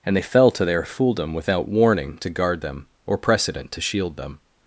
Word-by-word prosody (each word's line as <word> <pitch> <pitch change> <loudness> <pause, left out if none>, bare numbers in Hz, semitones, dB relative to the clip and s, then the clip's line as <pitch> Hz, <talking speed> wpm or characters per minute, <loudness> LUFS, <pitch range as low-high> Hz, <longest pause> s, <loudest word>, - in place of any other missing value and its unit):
And 100 -1 +1
they 95 - +2
fell 125 +6 +6
to 95 - -2
their 85 -1 0
fooldom 120 - -2
without 85 +3 -2
warning 105 -9 +2
to 95 - -6
guard 90 -1 -2
them 70 -2 -10 0.2
or - - -1
precedent - - 0
to - - -9
shield 90 -7 -2
them. - - -12
90 Hz, 205 wpm, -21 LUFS, 80-105 Hz, 0.2 s, fell